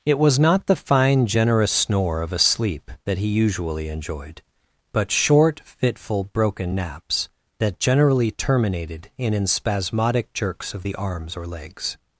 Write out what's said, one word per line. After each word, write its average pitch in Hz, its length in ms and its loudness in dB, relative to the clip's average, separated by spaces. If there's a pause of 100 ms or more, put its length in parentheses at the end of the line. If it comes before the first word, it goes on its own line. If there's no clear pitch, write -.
It 147 140 2
was 143 220 4
not 170 260 4
the 190 100 4
fine 131 520 2
generous 110 440 2
snore 87 520 0
of 82 100 -4
a 87 60 -2
sleep 95 500 0 (160)
that 95 140 -2
he 104 80 -2
usually 90 600 0
enjoyed, 78 540 -8 (500)
but 104 200 -2
short, 156 520 4
fitful, 113 600 -4
broken 98 520 -2
naps, 85 560 -6 (300)
that 104 220 -2
generally 131 500 2
terminated 87 880 -2
in 113 180 -2
in 98 140 0
spasmodic 110 840 -2
jerks - 400 -6
of 92 120 -10
the 95 140 -6
arms 90 420 -6
or 85 100 -8
legs. 80 500 -10 (220)